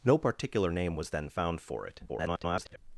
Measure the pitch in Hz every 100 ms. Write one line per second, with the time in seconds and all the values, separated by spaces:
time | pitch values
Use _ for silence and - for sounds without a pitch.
0 | 123 156 123 - - 110 92 87 87 80
1 | 80 78 73 - 85 82 - 57 50 -
2 | - - 82 85 87 90 - - -